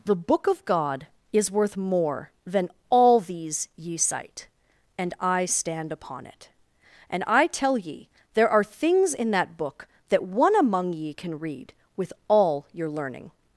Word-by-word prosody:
The 205 Hz, 0 st, +2 dB
Book 290 Hz, -, 0 dB
of 390 Hz, -1 st, 0 dB
God 145 Hz, -3 st, -1 dB, 0.2 s
is 210 Hz, -3 st, +2 dB
worth 205 Hz, -1 st, 0 dB
more 180 Hz, -8 st, -2 dB
than 180 Hz, -1 st, -1 dB, 0.2 s
all 245 Hz, -1 st, +7 dB
these 165 Hz, -4 st, -5 dB
ye 170 Hz, 0 st, -9 dB
cite, -, -, -1 dB, 0.5 s
and 180 Hz, -2 st, -4 dB
I 185 Hz, 0 st, +1 dB
stand 160 Hz, -3 st, -1 dB
upon 155 Hz, -, -12 dB
it. -, -, -22 dB, 0.6 s
And 180 Hz, +1 st, -4 dB
I 280 Hz, +9 st, +5 dB
tell 270 Hz, -4 st, 0 dB
ye 165 Hz, -11 st, -9 dB, 0.3 s
there 225 Hz, 0 st, +5 dB
are 215 Hz, -1 st, +4 dB
things 330 Hz, -, +2 dB
in 230 Hz, -2 st, -2 dB
that 175 Hz, -3 st, 0 dB
Book 150 Hz, -2 st, -8 dB, 0.2 s
that 195 Hz, -2 st, +2 dB
one 285 Hz, -, +3 dB
among 185 Hz, -, +2 dB
ye 155 Hz, -2 st, -8 dB
can 155 Hz, +1 st, -10 dB
read, 155 Hz, -5 st, -10 dB, 0.2 s
with 190 Hz, -3 st, -6 dB, 0.2 s
all 170 Hz, -9 st, +4 dB
your 165 Hz, -2 st, -6 dB
learning!" 150 Hz, -4 st, -8 dB
185 Hz, 165 wpm, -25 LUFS, 160-225 Hz, 0.6 s, all